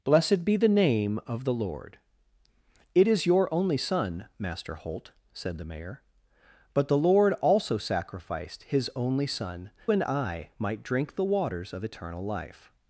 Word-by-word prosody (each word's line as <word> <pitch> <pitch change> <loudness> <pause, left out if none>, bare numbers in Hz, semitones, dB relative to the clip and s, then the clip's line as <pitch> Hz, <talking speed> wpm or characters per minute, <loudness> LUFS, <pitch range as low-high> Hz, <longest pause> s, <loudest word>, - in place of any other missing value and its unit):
Blessed 165 +6 +5
be 210 +4 +3
the 225 - +6
name 115 - +3
of 120 +1 -5
the 130 -2 +1
Lord.' 100 -10 -6 0.9
'It 185 +3 +7
is 220 -7 +3
your 180 -1 +4
only 170 -3 +2
son, 100 - -2
Master - - -6
Holt,' - - -10 0.2
said 90 -3 -7
the 85 - -10
Mayor, 80 +2 -11 0.7
'but 140 0 +2
the 145 - +4
Lord 195 +6 +6
also 190 - +3
sacrificed - - -6
His 135 -4 0
only 130 +3 0
Son 95 -8 -6 0.2
and 200 -4 +3
I 90 - -3
might 110 0 -4
drink 130 +3 -2
the 190 - 0
waters 175 - -2
of 95 - -8
eternal 85 -5 -9
life. 105 +1 -8
130 Hz, 160 wpm, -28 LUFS, -, 0.9 s, It